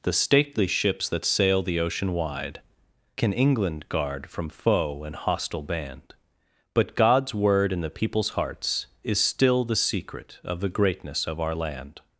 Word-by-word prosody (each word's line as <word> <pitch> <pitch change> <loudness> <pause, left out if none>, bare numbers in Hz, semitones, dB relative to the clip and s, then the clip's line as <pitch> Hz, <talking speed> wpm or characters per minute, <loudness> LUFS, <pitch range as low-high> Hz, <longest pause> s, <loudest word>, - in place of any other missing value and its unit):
The - - -1
stately 140 -7 +4
ships - - +1
that - - -3
sail 95 -1 +4
the 85 -2 -2
ocean 85 +3 -1
wide, 70 -5 -4 0.6
Can 110 -4 +1
England 105 - +1
guard 70 -1 -4
from 80 -2 -6
foe 75 -1 0
and 75 0 -9
hostile - - -3
band; 70 -4 -7 0.6
But - - +1
God's 130 +3 +4
word 100 -1 +3
in 90 -2 -3
the 80 - -4
people's 110 +3 -1
hearts, - - -2 0.2
is 105 -1 0
still 125 +3 +4
The 115 -1 -2
secret - - -2
of 90 -1 -5
the 100 0 -1
greatness 95 -1 -1
of 80 +1 -6
our 80 0 -2
land. 75 -4 -7
90 Hz, 160 wpm, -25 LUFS, 75-105 Hz, 0.6 s, stately